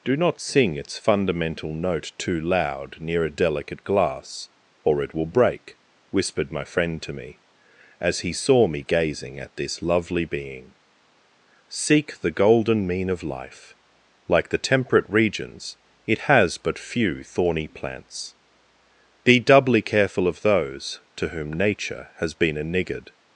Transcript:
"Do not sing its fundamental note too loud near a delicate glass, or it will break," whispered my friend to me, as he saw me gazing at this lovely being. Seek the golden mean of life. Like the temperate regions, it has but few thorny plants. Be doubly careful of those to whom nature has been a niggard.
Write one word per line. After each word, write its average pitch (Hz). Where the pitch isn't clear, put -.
"Do 131
not 165
sing 107
its -
fundamental 85
note 82
too 85
loud 76
near 82
a 78
delicate 76
glass, 85
or 73
it 67
will 80
break," 92
whispered 85
my 73
friend 85
to 73
me, 64
as 87
he 87
saw 123
me 76
gazing 71
at 65
this 71
lovely 87
being. 67
Seek -
the 87
golden 107
mean 92
of 90
life. 65
Like 85
the -
temperate 127
regions, 95
it 113
has 110
but -
few 82
thorny 80
plants. -
Be 123
doubly 127
careful 98
of 85
those 76
to 82
whom 78
nature 90
has 82
been 78
a 76
niggard. 80